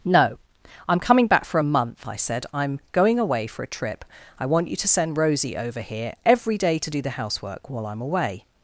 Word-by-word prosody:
"No, -, -, +5 dB, 0.5 s
I'm 175 Hz, -, +3 dB
coming 245 Hz, +4 st, +6 dB
back -, -, +5 dB
for 165 Hz, -, 0 dB
a -, -, +5 dB
month," 140 Hz, -6 st, -1 dB
I 110 Hz, -, -7 dB
said. 115 Hz, +3 st, -3 dB
"I'm 140 Hz, -1 st, -3 dB
going 215 Hz, +6 st, +4 dB
away 120 Hz, -, 0 dB
for -, -, -10 dB
a -, -, -8 dB
trip. -, -, -7 dB, 0.3 s
I 130 Hz, -, -4 dB
want 165 Hz, +4 st, +2 dB
you -, -, -5 dB
to 200 Hz, -, -2 dB
send 160 Hz, -5 st, +3 dB
Rosie 145 Hz, -5 st, +1 dB
over 120 Hz, 0 st, -6 dB
here 110 Hz, +1 st, -7 dB
every 230 Hz, -2 st, +4 dB
day 170 Hz, -5 st, +2 dB
to 155 Hz, -, -4 dB
do 145 Hz, -2 st, -3 dB
the 140 Hz, -, -4 dB
housework 105 Hz, 0 st, -6 dB
while 115 Hz, -5 st, -6 dB
I'm 105 Hz, +2 st, -8 dB
away. 145 Hz, -, -3 dB
145 Hz, 220 wpm, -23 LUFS, 115-175 Hz, 0.5 s, coming